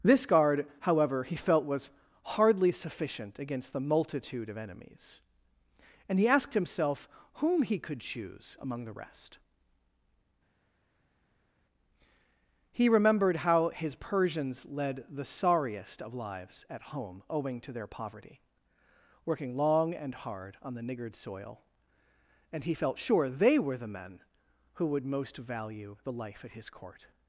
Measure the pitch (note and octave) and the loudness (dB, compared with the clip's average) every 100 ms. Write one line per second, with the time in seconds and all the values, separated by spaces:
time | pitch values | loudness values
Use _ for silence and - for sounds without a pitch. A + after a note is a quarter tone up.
0 | F#3 C4+ - E3 D3+ C#3+ C#3+ - - D#3+ | 8 6 8 6 6 2 -2 -4 2 4
1 | D3 C3 B2+ D#3+ - D#3 C#3+ C#3 - _ | 4 2 -4 -4 4 4 4 -4 -4 _
2 | _ _ - - A3 G3 F#3 F3 D#3+ - | _ _ -8 4 6 6 4 2 -8 -6
3 | D3+ - G#2 - C#3 C3 B2+ C#3 C#3 D#3 | -6 -4 -10 -8 -4 -4 -4 -4 2 2
4 | D#3 C#3+ - B2 A2 G#2 A2 F#2 - - | 2 -4 -6 -6 -6 -8 -10 -12 -18 -18
5 | - - _ _ _ _ _ _ - _ | -18 -18 _ _ _ _ _ _ -20 _
6 | - F#3+ A3+ C#4 - G#3+ F3+ - D3 C#3+ | 0 4 6 4 2 -2 -2 0 0 0
7 | - - _ - D#4+ F4+ G3 G3 - C#3 | -8 -20 _ -2 2 2 2 -2 -4 -8
8 | - B2 F#2+ F#2+ - - C3+ A#2+ A2+ G#2 | -6 -8 -8 -10 -16 -10 -6 -6 -8 -12
9 | G#2 - - - _ _ _ _ _ _ | -14 -14 -18 -20 _ _ _ _ _ _
10 | _ _ _ _ _ _ _ _ _ _ | _ _ _ _ _ _ _ _ _ _
11 | _ _ _ _ _ _ _ _ _ _ | _ _ _ _ _ _ _ _ _ _
12 | _ _ _ _ _ _ _ - A#3+ A3+ | _ _ _ _ _ _ _ 2 6 8
13 | G#3+ G#3+ F#3+ E3 E3+ E3+ E3 - D#3+ - | 6 6 4 4 4 4 4 0 -6 -6
14 | - G3 F#3 D#3 C3+ B2 - C#3+ C#3+ C3 | -2 2 2 2 -4 -6 -8 -4 -4 -4
15 | - C#3 C3+ - F3+ E3+ C3+ G#2 F#2 - | -10 -10 -8 0 2 4 2 -6 -10 -12
16 | A2+ B2 G#2+ F#2+ F#2 - - C3 - D3 | -10 -8 -6 -8 -10 -16 -14 -14 -8 -8
17 | G#2 F#2 - D#3 C3+ B2 B2+ A#2+ G#2 - | -8 -10 -6 -4 -4 -8 -8 -10 -10 -8
18 | A2 G#2+ - - _ _ _ _ _ _ | -10 -10 -20 -20 _ _ _ _ _ _
19 | _ _ - D3+ C3+ B2+ D3+ D#3 E3 E3+ | _ _ -6 -4 -4 0 2 4 2 -2
20 | C#3+ B2 A#2+ G2 F#2+ - C#3+ A#2+ A#2 B2 | -8 -8 -10 -8 -10 -12 -10 -8 -6 -6
21 | A#2 - A#2 F#2+ A2 A2 _ _ _ _ | -8 -10 -10 -10 -10 -16 _ _ _ _
22 | _ _ _ _ _ D#3+ D#3+ D#3+ C#3 - | _ _ _ _ _ -6 -4 0 0 -2
23 | - G3+ C3+ C3+ G#3+ D4+ D3 B2+ A2+ G2 | 2 4 4 4 4 4 2 -4 -6 -10
24 | F#2 F2+ _ _ _ _ _ - E3 C#3+ | -12 -16 _ _ _ _ _ -4 -2 0
25 | C3 C#3 C3 - B2 A#2 A2 G#2+ G2+ G#2 | -2 -4 -4 -10 -8 -8 -6 -10 -12 -12
26 | - A#2+ G#2+ G2+ A#2 A2+ A2 - F2+ - | -10 -8 -10 -10 -16 -14 -16 -16 -18 -18
27 | - _ | -20 _